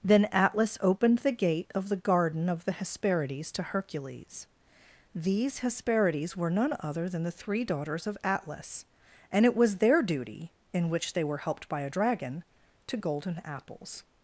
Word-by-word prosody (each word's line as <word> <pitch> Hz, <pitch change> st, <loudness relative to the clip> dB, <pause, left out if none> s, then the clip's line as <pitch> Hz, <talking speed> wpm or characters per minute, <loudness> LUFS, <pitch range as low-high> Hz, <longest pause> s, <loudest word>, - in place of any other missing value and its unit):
Then 210 Hz, +1 st, +8 dB
Atlas 210 Hz, +3 st, +3 dB
opened 235 Hz, +5 st, +5 dB
the 275 Hz, +1 st, +2 dB
gate 180 Hz, -8 st, 0 dB
of 195 Hz, +1 st, -2 dB
the 205 Hz, -, +1 dB
Garden 175 Hz, -3 st, +2 dB
of 175 Hz, 0 st, -3 dB
the 195 Hz, -, 0 dB
Hesperides 170 Hz, -7 st, -2 dB
to 185 Hz, -, -3 dB
Hercules. 160 Hz, -9 st, -7 dB, 0.7 s
These 200 Hz, +10 st, -1 dB
Hesperides 215 Hz, -10 st, +1 dB
were 170 Hz, -1 st, -1 dB
none 235 Hz, -, +1 dB
other 165 Hz, +4 st, -4 dB
than 170 Hz, -3 st, -4 dB
the 170 Hz, -, -2 dB
three 205 Hz, +6 st, -3 dB
daughters 160 Hz, -3 st, -4 dB
of 210 Hz, -1 st, -4 dB
Atlas, 195 Hz, 0 st, -3 dB, 0.5 s
and 205 Hz, +5 st, +6 dB
it 245 Hz, -, +5 dB
was 230 Hz, -4 st, +4 dB
their 250 Hz, -, +6 dB
duty, 155 Hz, -, -5 dB, 0.2 s
in 175 Hz, -2 st, +1 dB
which 170 Hz, 0 st, -2 dB
they 175 Hz, -, 0 dB
were 150 Hz, -1 st, -3 dB
helped 150 Hz, +2 st, -5 dB
by 150 Hz, -2 st, -3 dB
a 140 Hz, -, -5 dB
dragon, 180 Hz, -, -1 dB, 0.4 s
to 255 Hz, -, -4 dB
golden 170 Hz, -2 st, -4 dB
apples. 145 Hz, -3 st, -11 dB
180 Hz, 170 wpm, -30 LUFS, 160-210 Hz, 0.7 s, Then